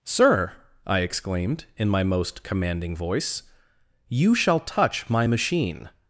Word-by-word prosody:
"Sir," - - +4 0.3
I 95 - +1
exclaimed, 90 - -3
in 105 -2 0
my 95 -1 +2
most 90 -2 -2
commanding 85 -3 -3
voice, 85 +2 -3 0.6
"you 175 - +4
shall 175 -8 +4
touch - - 0
my 115 0 +2
machine. 120 - -1
95 Hz, 130 wpm, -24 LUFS, 90-120 Hz, 0.6 s, Sir